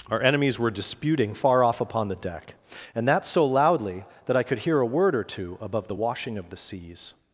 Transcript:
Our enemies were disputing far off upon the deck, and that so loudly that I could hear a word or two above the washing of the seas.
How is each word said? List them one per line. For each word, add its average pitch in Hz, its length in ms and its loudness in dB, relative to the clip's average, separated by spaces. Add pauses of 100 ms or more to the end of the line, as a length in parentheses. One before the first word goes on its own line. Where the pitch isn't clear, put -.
Our 110 120 0
enemies 135 380 4
were 117 120 2
disputing 107 640 -2
far 127 300 4
off 120 160 2
upon 110 280 -2
the 95 80 -4
deck, 85 400 -10 (400)
and 117 120 0
that 160 180 2
so 165 200 2
loudly 131 600 2 (200)
that 123 100 0
I 127 80 4
could 120 160 -2
hear 156 200 0
a 127 60 4
word 156 300 2
or 110 80 0
two 90 380 -8
above 104 260 -4
the 101 80 -6
washing 113 440 -4
of 87 120 -10
the 95 60 -12
seas. 85 580 -12 (200)